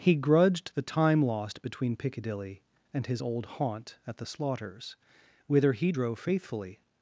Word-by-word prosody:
He 180 -2 +7
grudged 165 +5 +5
the 140 - -2
time 155 +2 +4
lost 105 -5 -3
between 120 -3 -3
Piccadilly 105 -7 -7 0.3
and 135 -5 -3
his 125 0 -3
old 120 -1 -4
haunt 115 -2 -5
at 115 - -8
the - - -10
Slaughters', 120 - -6 0.5
whither 140 -1 +5
he 175 +9 +1
drove 120 - -2
faithfully. 115 - -4
125 Hz, 155 wpm, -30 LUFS, 110-150 Hz, 0.5 s, He